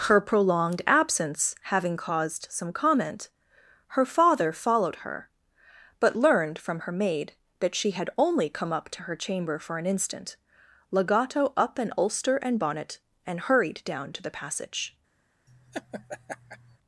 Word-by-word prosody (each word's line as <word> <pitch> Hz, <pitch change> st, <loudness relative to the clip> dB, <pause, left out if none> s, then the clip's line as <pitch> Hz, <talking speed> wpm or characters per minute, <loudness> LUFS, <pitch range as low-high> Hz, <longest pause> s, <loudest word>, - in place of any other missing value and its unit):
Her 210 Hz, -2 st, +8 dB
prolonged 185 Hz, -4 st, +2 dB
absence 275 Hz, -, +4 dB
having 180 Hz, -3 st, 0 dB
caused 160 Hz, -1 st, -3 dB
some 175 Hz, -2 st, -6 dB
comment, 310 Hz, +6 st, +1 dB, 0.6 s
her 265 Hz, -1 st, +2 dB
father 325 Hz, -, +5 dB
followed 230 Hz, +8 st, 0 dB
her, -, -, -9 dB, 0.7 s
but -, -, +4 dB
learned 165 Hz, -, +4 dB
from 175 Hz, -3 st, -6 dB
her 175 Hz, -, -7 dB
maid 180 Hz, -5 st, -2 dB, 0.2 s
that 180 Hz, -1 st, -1 dB
she 210 Hz, -, +1 dB
had 180 Hz, -3 st, -5 dB
only 285 Hz, -, +3 dB
come 165 Hz, +1 st, -5 dB
up 160 Hz, -, -4 dB
to -, -, -10 dB
her 170 Hz, -, -6 dB
chamber 170 Hz, -3 st, -4 dB
for 165 Hz, +1 st, -7 dB
an 165 Hz, -, -6 dB
instant, 190 Hz, 0 st, -3 dB, 0.5 s
legato 240 Hz, +9 st, +2 dB
up 225 Hz, -, +1 dB
an 240 Hz, -5 st, -3 dB
ulster 260 Hz, +5 st, +1 dB
and 255 Hz, -3 st, -1 dB
bonnet, 155 Hz, -5 st, -4 dB, 0.3 s
and 175 Hz, -1 st, -5 dB
hurried 260 Hz, +9 st, +2 dB
down -, -, -7 dB
to -, -, -10 dB
the -, -, -7 dB
passage. -, -, -6 dB
190 Hz, 140 wpm, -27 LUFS, 170-250 Hz, 0.7 s, Her